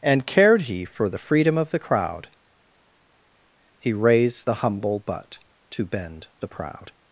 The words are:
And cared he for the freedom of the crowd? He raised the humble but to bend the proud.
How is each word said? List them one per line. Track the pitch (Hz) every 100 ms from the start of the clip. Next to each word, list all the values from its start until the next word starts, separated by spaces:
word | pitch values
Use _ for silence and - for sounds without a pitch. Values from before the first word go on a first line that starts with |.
And | 147 139
cared | - - 208 233
he | 127 90
for | 87 - 104
the | -
freedom | - 151 156 160
of | 156
the | 160
crowd? | - 117 85 82 - _ _ _ _ _ _ _ _ _ _ _ _ _ _ _
He | 123
raised | 104 117 117 120 -
the | -
humble | 110 120 101 104 104
but | - 90 - - _ _ _
to | - 92
bend | 101 85 80 - _
the | -
proud. | - 76 - - _ _